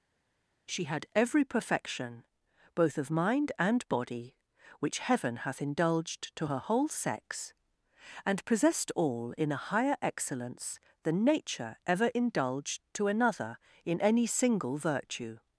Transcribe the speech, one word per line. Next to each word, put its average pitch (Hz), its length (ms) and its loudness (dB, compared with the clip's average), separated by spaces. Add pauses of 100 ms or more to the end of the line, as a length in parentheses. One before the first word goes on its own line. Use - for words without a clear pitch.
(680)
She - 160 -4
had 147 220 -4 (100)
every 247 300 4
perfection, 123 800 -4 (500)
both 165 220 4
of 139 120 -4
mind 214 480 2
and 220 300 2
body, 120 480 -4 (440)
which 156 180 -2
Heaven 135 400 0
hath - 240 -6
indulged 165 720 0
to 160 120 -4
her 143 120 -2
whole 240 300 2
sex, - 640 -6 (720)
and 196 220 0
possessed 277 480 2
all 120 380 0
in 151 180 0
a 139 120 -2
higher 226 380 0
excellence - 800 -6 (240)
than 165 200 2
nature 233 640 0
ever 180 220 2
indulged 143 720 -2 (140)
to 208 120 0
another 202 520 0 (260)
in - 160 0
any 226 240 4
single 202 520 0
virtue. 127 600 -4 (220)